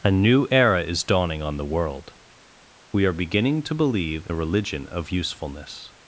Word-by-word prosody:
A 100 - +4
new 115 +8 +5
era 120 -8 +6
is 85 0 -2
dawning 90 -5 0
on 75 -1 -5
the 75 - -6
world. 75 -2 -4 0.8
We 100 -1 +2
are 95 - +2
beginning 105 - 0
to 155 +2 -4
believe 95 - -1
the 85 - -5
religion 80 -2 -3
of 85 -3 -8
usefulness. 75 -5 -7
90 Hz, 170 wpm, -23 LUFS, 80-105 Hz, 0.8 s, era